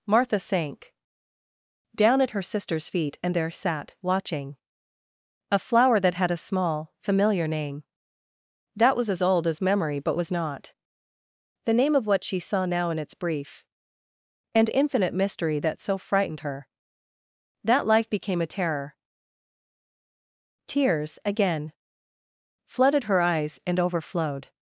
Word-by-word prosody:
Martha 225 0 +3
sank 170 -7 -3 1.0
Down 235 +6 +5
at 260 - +2
her 200 - -3
sister's 175 -7 -1
feet 155 -4 -3
and 180 0 -1
there 165 -2 0
sat 165 -4 -3
watching 165 -7 -2 0.9
A 200 - +4
flower 235 +2 +4
that 180 -2 +2
had 180 -1 +1
a 175 - -1
small 165 -4 -2
familiar 200 -4 +2
name 150 -2 -5 0.9
That 240 +5 +5
was 240 -2 0
as 190 -2 -1
old 180 -2 +3
as 160 +2 -1
memory, 185 -7 +1
but - - -1
was 175 -1 -1
not 165 -5 -4 0.9
The 225 - +2
name 280 +5 +4
of 260 -6 +2
what 200 -2 +2
she 185 - -1
saw 185 +1 0
now 175 -1 -1
in 160 - -3
its 150 - -6
brief 155 -5 -6 0.9
And 225 0 +5
infinite 265 -10 +1
mystery 175 -5 0
that 155 +1 -2
so 195 - 0
frightened 195 -4 -1
her 140 -1 -7 1.0
That 245 +5 +3
life 220 +1 +4
became 190 -4 -2
a 165 - -2
terror. 155 -6 -3 1.7
Tears 160 - +1
again 185 -8 0 0.9
Flooded 270 0 +3
her 190 -4 +3
eyes 155 -5 0
and 180 0 0
overflowed. 165 -5 -2
180 Hz, 140 wpm, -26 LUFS, 155-205 Hz, 1.7 s, Down